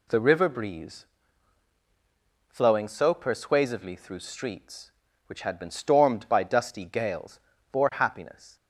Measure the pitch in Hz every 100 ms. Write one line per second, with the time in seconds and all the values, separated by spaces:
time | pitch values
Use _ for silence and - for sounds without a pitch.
0 | _ 156 120 160 180 123 107 82 78 -
1 | _ _ _ _ _ _ _ _ _ _
2 | _ _ _ _ _ - 123 107 104 -
3 | 147 170 131 110 - 147 135 113 92 90
4 | - 92 - - 127 95 _ - - _
5 | _ _ _ - 101 87 85 - - 143
6 | 143 110 - 110 92 120 - - 90 113
7 | 110 87 - - _ _ _ 135 139 -
8 | 123 - 85 - - _